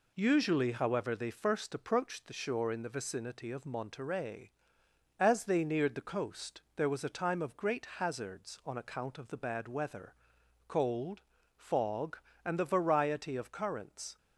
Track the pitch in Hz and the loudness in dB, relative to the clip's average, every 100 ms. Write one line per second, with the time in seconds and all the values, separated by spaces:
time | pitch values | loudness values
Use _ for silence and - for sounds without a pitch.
0 | _ - 214 294 - 156 123 117 123 120 | _ 0 6 6 6 4 4 2 2 2
1 | 117 110 117 - 214 214 - - - 233 | 0 -2 -4 -2 0 0 -4 -10 0 0
2 | 262 - - - - 117 113 113 117 131 | 0 -12 -12 -8 -2 0 0 -2 -4 -6
3 | - 131 117 - 120 131 143 117 110 - | -4 -6 -6 -8 -8 -8 -6 -6 -6 -8
4 | 135 185 127 104 - _ _ _ _ _ | -4 -4 -4 -10 -16 _ _ _ _ _
5 | _ - 196 233 - 180 156 156 147 120 | _ 4 6 6 4 2 4 4 4 2
6 | - 202 123 - - - _ - 147 139 | -6 -4 -4 -6 -12 -14 _ 0 0 0
7 | 147 - 180 180 147 - 202 247 - - | -4 -2 0 0 -2 -2 -2 -2 -6 -2
8 | 175 127 101 92 - - - 123 - - | -2 -2 -8 -8 -14 -12 -8 -8 -6 -6
9 | 127 127 120 - 127 113 117 131 147 98 | -6 -8 -10 -6 -4 -4 -4 -4 -4 -6
10 | 92 _ _ _ _ _ _ 165 127 120 | -14 _ _ _ _ _ _ 2 2 0
11 | 147 208 _ _ _ _ - 147 107 107 | -4 -10 _ _ _ _ 0 2 2 0
12 | 156 - _ _ - 170 165 185 165 151 | -4 -8 _ _ -4 -2 2 2 6 4
13 | 147 147 - 131 117 - 208 135 98 - | 4 0 -4 -6 -6 -6 -4 -4 -8 -12
14 | - - _ | -14 -14 _